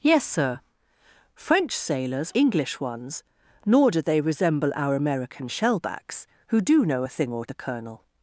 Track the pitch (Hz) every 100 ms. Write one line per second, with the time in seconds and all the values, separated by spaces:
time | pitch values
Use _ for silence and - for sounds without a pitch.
0 | 294 320 - - 135 123 _ _ _ _
1 | _ _ _ _ - 359 330 - - 135
2 | 131 131 156 233 285 185 139 - 131 117
3 | 123 - _ _ _ _ 202 254 269 165
4 | 160 156 151 151 175 151 143 143 143 139
5 | 147 135 123 - 123 - 233 202 - 92
6 | - - - _ _ 226 190 311 180 127
7 | 127 - 127 117 117 - - 120 113 110
8 | _ _